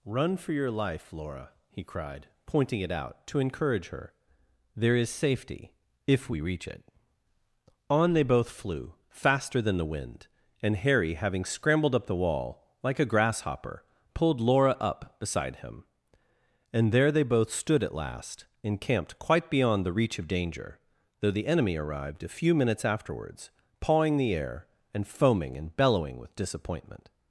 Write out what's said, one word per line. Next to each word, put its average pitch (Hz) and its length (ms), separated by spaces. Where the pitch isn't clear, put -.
"Run 143 300
for 180 160
your 139 200
life, 104 420
Laura!" 73 380
he 95 140
cried, 73 440
pointing 127 340
it 87 100
out, 73 360
to - 120
encourage 131 500
her. - 240
"There 117 200
is 120 160
safety, - 640
if 135 200
we 80 140
reach 87 260
it." - 160
On 165 260
they 160 100
both 123 260
flew, 73 460
faster 135 520
than 104 160
the 78 160
wind, 64 320
and 107 120
Harry 98 380
having 92 320
scrambled 151 480
up 120 140
the 98 80
wall, 76 680
like 131 180
a 151 60
grasshopper, 110 800
pulled 160 260
Laura 131 380
up - 400
beside 69 380
him, 57 280
and 113 180
there 131 200
they 151 120
both 117 280
stood 147 320
at - 100
last, 67 520
encamped 104 560
quite 170 320
beyond 113 340
the 87 80
reach 110 240
of 80 100
danger, 87 520
though 104 120
the 101 160
enemy 123 300
arrived 73 460
a - 160
few 165 160
minutes 120 280
afterwards, - 680
pawing 156 360
the 123 160
air, 65 340
and 101 120
foaming 90 500
and 80 180
bellowing 87 420
with 60 180
disappointment. - 760